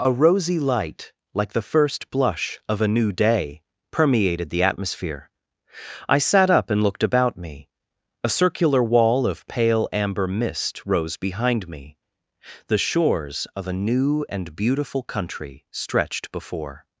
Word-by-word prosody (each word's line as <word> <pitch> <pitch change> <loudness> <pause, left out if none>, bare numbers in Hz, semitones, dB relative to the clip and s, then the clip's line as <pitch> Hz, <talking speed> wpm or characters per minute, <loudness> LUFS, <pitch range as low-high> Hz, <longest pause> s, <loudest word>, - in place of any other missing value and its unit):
A 130 - +4
rosy 170 +6 +4
light, 125 - -2 0.2
like 105 0 -2
the 115 - +1
first 150 +6 +1
blush 135 -1 -1
of 110 0 -2
a 110 - +3
new 110 0 +2
day, 100 -7 +1 0.3
permeated 100 - +2
the 85 +3 0
atmosphere. 90 -6 -2 0.8
I - - +6
sat 190 +6 +5
up 180 - +4
and 105 0 +2
looked 100 -2 0
about 125 -1 +2
me. 75 -5 -12 0.5
A - - +1
circular 165 -7 +3
wall 120 +2 +4
of - - -5
pale 115 -2 +1
amber 100 -2 -1
mist 95 -2 -3
rose 80 -1 -1
behind 105 +2 -1
me; 75 -2 -14 0.7
the 105 -2 +1
shores 85 - 0
of 100 -1 -7
a 90 - -3
new 130 +10 0
and 90 -5 -7
beautiful 135 - -1
country 75 - -7
stretched - - -2
before. - - -8
110 Hz, 145 wpm, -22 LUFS, 90-130 Hz, 0.8 s, I